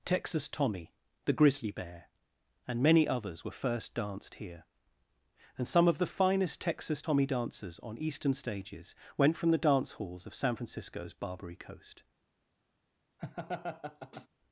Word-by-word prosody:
Texas 165 -4 +1
Tommy, 105 - -2 0.3
the - - +3
Grizzly 140 -7 +5
Bear, 85 -4 -11 0.6
and 125 0 -2
many 160 +1 +8
others 100 -10 -4
were - - -6
first 120 -3 -3
danced 105 -3 -5
here, 85 -5 -11 0.9
and 125 - -2
some 170 0 +6
of 165 -3 +4
the 180 - +2
finest 190 -1 +2
Texas 155 -3 -2
Tommy 145 -3 +2
dancers 120 - -4
on 115 -1 -9
eastern 145 -3 0
stages 105 -7 -7 0.2
went 150 +4 +5
from 165 - +3
the 165 - +5
dance 140 -5 +3
halls 90 -1 -9
of - - -10
San - - +1
Francisco's - - -7
Barbary 90 -1 -8
Coast. - - -16
130 Hz, 135 wpm, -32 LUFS, 100-155 Hz, 0.9 s, many